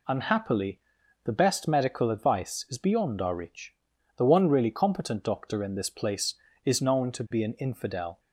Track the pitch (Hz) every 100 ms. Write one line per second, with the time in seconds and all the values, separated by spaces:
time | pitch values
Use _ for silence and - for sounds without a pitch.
0 | - 135 - 226 - 113 98 92 _ _
1 | _ _ - 113 190 - - 147 131 -
2 | 120 107 143 101 - - - 123 190 226
3 | 185 98 92 87 85 - - _ _ _
4 | _ - 127 214 180 139 117 - 202 185
5 | - 107 113 101 - 107 98 98 - -
6 | 110 98 - - _ _ - 127 131 131
7 | 127 123 117 117 110 123 135 120 101 95
8 | 85 - _